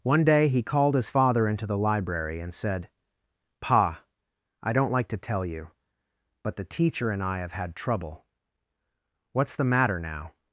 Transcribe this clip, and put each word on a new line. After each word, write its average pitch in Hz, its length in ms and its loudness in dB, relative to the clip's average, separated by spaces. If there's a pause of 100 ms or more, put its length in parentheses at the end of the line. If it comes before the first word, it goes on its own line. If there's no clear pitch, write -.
One 151 200 4
day 151 240 6
he 127 160 2
called 143 320 2
his 123 160 0
father 123 400 4
into 107 180 -2
the 101 100 -2
library 87 600 -2
and 87 140 -8
said: 92 360 -4 (720)
"Pa, 98 460 2 (580)
I 113 80 -2
don't 120 220 2
like 123 160 0
to 110 80 -4
tell 95 280 -4
you, 80 260 -8 (720)
but 110 140 -4
the 101 80 -8
teacher 123 480 -2
and 98 100 -2
I 95 180 -2
have 90 120 -6
had 90 240 -8
trouble." 87 500 -6 (1080)
"What's 135 240 -2
the 143 80 0
matter 123 340 2
now?" 80 360 -8 (180)